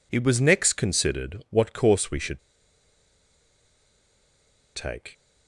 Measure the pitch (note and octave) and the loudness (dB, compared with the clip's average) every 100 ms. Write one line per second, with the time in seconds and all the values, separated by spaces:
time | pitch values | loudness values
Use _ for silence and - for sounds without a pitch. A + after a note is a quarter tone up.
0 | _ A#2+ B2 B2 C#3 F#3+ - - G2+ - | _ 0 0 2 4 4 2 -2 -2 0
1 | D2+ C2 C2 G2+ - A2 A2+ - A2+ G2 | -2 -4 -8 -12 0 0 0 2 4 4
2 | - C#2+ - D2 _ _ _ _ _ _ | 0 -6 -8 -12 _ _ _ _ _ _
3 | _ _ _ _ _ _ _ _ _ _ | _ _ _ _ _ _ _ _ _ _
4 | _ _ _ _ _ _ _ - C#2 A#1 | _ _ _ _ _ _ _ -12 -10 -10
5 | - - _ _ | -14 -20 _ _